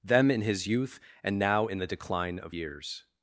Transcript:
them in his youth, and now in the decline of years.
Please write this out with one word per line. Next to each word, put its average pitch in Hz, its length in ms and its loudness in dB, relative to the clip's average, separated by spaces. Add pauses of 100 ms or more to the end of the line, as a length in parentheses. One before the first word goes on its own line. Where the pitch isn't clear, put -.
them 131 280 6
in 117 100 2
his 101 260 0
youth, 123 320 -2 (240)
and 101 140 0
now 104 300 2
in 98 120 -6
the 92 100 -4
decline 90 520 -4
of 85 180 -12
years. 80 520 -10 (180)